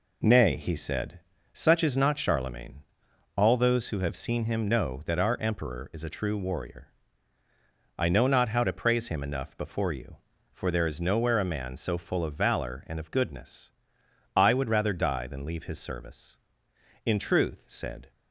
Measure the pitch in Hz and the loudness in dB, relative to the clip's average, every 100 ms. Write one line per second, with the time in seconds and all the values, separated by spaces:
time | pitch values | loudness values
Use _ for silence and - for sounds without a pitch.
0 | _ _ 107 127 98 71 90 80 - 67 | _ _ 6 8 6 4 -2 -2 -2 -2
1 | 57 - _ _ _ - - 165 156 127 | -4 -10 _ _ _ 0 2 4 2 2
2 | 139 147 - 73 65 60 57 67 - _ | 0 0 0 0 0 -8 -12 -16 -20 _
3 | _ _ _ - 107 120 123 123 - 101 | _ _ _ 2 4 6 4 2 0 -2
4 | 90 76 - 120 113 113 104 113 76 65 | -2 -2 -2 -2 0 0 0 0 0 -4
5 | 78 85 101 120 110 110 67 62 67 78 | -2 0 0 0 -2 -2 -6 -6 -8 -8
6 | 80 - 104 104 92 82 60 - 65 _ | -8 -4 -4 -2 -2 -4 -6 -14 -20 _
7 | _ _ _ _ _ _ _ _ _ - | _ _ _ _ _ _ _ _ _ -2
8 | 87 95 131 131 123 117 107 90 117 117 | 2 4 4 2 2 0 0 0 0 0
9 | - 76 71 69 67 - 76 - 95 69 | 0 -4 -4 -4 -6 -8 -6 -2 -2 -2
10 | - 67 _ _ _ _ 92 85 82 76 | -10 -18 _ _ _ _ 0 2 0 0
11 | 87 107 120 113 92 76 64 65 - 87 | 0 2 2 2 0 -2 -4 -6 -2 -4
12 | - 92 80 71 107 101 64 64 - 80 | -2 -2 -2 0 0 0 -2 -8 -8 -8
13 | 78 131 107 67 - - - _ _ _ | -2 -2 -2 -4 -14 -16 -18 _ _ _
14 | _ _ _ - 101 127 123 110 104 90 | _ _ _ 4 4 4 2 2 2 0
15 | 82 67 64 67 71 85 - 78 - 62 | 0 0 -4 -6 -6 -6 -6 -8 -6 -8
16 | 58 - - - _ _ _ _ _ _ | -10 -16 -20 -20 _ _ _ _ _ _
17 | - 104 - 175 90 - _ - 62 57 | -2 -2 2 2 2 -2 _ -8 -8 -8
18 | 64 _ _ | -16 _ _